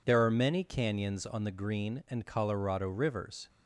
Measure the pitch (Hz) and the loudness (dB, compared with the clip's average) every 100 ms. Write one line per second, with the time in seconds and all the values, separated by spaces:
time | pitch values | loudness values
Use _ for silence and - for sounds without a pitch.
0 | - 120 113 113 131 175 185 - 113 104 | 6 6 6 4 2 2 -2 -2 0 0
1 | 101 98 - 110 104 92 101 104 104 123 | -2 -4 -4 -4 -4 -4 -2 -2 -2 -6
2 | - 120 - 113 104 101 98 95 95 95 | -6 -6 -4 -2 0 0 0 0 -2 0
3 | 151 117 - - - _ | -2 -2 -10 -14 -18 _